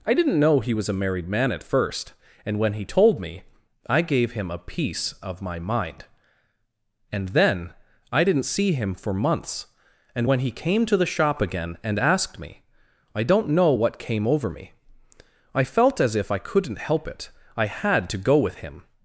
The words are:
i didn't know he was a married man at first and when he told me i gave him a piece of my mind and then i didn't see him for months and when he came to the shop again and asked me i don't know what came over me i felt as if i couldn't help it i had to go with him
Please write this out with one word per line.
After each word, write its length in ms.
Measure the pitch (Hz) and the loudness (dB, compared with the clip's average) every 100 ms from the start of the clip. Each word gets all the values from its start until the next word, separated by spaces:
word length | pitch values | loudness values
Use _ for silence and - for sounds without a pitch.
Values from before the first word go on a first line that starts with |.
i 80 | - | 0
didn't 240 | 269 330 165 | 2 2 4
know 220 | 151 143 | 4 4
he 120 | 113 | 2
was 160 | 110 104 | -2 -2
a 60 | |
married 340 | 95 95 92 87 | -2 -2 -2 -2
man 240 | 104 131 | -2 0
at 120 | 85 | -2
first 500 | - 135 92 - - _ _ _ - | -2 0 0 -4 -12 _ _ _ -6
and 120 | 107 | 0
when 160 | 110 | 0
he 120 | 104 101 | -2 -2
told 340 | - 220 135 | 4 4 4
me 240 | 82 87 - _ _ _ - | -6 -12 -18 _ _ _ -2
i 140 | 135 | 0
gave 300 | 170 135 117 | 2 0 0
him 180 | 113 90 | -2 -6
a 60 | 87 | -6
piece 560 | - - 131 80 - | -8 -4 -4 -4 -8
of 280 | - 95 92 | -8 -10 -8
my 180 | 95 85 | -6 -6
mind 460 | 87 117 85 - - _ _ _ _ _ _ _ _ _ _ | -4 -4 -4 -10 -20 _ _ _ _ _ _ _ _ _ _
and 180 | 104 95 | -6 0
then 440 | 117 190 92 85 - _ _ _ | 2 2 0 -6 -16 _ _ _
i 120 | 131 | 0
didn't 200 | 180 151 | 2 2
see 280 | - - 202 | 0 0 0
him 220 | 143 101 | 0 -2
for 200 | 92 110 | -4 -4
months 540 | 95 139 135 - - - _ _ _ _ 123 | 0 0 0 -4 -12 -14 _ _ _ _ -2
and 140 | 120 | 2
when 140 | 131 | 2
he 100 | 127 | 0
came 340 | - 170 208 | -4 -2 0
to 120 | 226 196 | 2 2
the 80 | |
shop 360 | 170 - 151 147 | 2 2 0 2
again 360 | 95 90 85 85 | -2 -2 -6 -6
and 160 | 110 104 | -2 0
asked 400 | 131 185 - - | 2 2 -2 -8
me 220 | 76 - _ _ _ _ _ | -16 -16 _ _ _ _ _
i 80 | 107 | -4
don't 260 | 123 202 - | 2 2 4
know 240 | 156 175 | 4 4
what 260 | 120 113 - | 4 0 -2
came 300 | - 110 107 | -4 -2 2
over 220 | 147 113 | 0 -2
me 240 | 76 - _ - - _ _ _ _ _ | -8 -16 _ -20 -20 _ _ _ _ _
i 100 | 131 | -4
felt 380 | 131 - 254 262 | 0 4 4 4
as 140 | 127 107 | 0 2
if 140 | 98 | -2
i 80 | 101 | -4
couldn't 400 | - - - 98 | 0 -2 0 -8
help 300 | - 156 - | -2 -4 -4
it 220 | - - - - - | -14 -16 -18 -12 -4
i 100 | 107 | -4
had 440 | - 208 151 90 | -2 0 0 0
to 80 | 98 | -2
go 200 | 98 147 | 2 2
with 180 | 101 - | 2 -6
him 300 | 80 76 - _ | -14 -16 -20 _